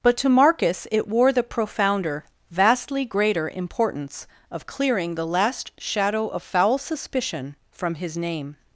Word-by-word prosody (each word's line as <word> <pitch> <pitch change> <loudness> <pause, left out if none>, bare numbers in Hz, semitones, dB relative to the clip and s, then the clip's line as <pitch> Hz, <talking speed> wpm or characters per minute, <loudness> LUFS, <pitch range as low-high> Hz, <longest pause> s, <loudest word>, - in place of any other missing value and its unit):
But 245 0 +5
to 275 - +2
Marcus 265 - +4
it 215 0 0
wore 240 +5 +4
the 250 -2 +1
profounder, 200 -9 -1 0.2
vastly 245 +9 +2
greater 205 -7 +1
importance 175 -5 -4 0.2
of - - -9
clearing 235 -12 -1
the 165 0 -4
last 200 +9 0
shadow 215 +1 0
of - - -6
foul 205 +8 +2
suspicion 245 - -5 0.2
from 175 -3 -4
his 170 0 -7
name. 160 -4 -5
200 Hz, 145 wpm, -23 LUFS, 170-245 Hz, 0.2 s, But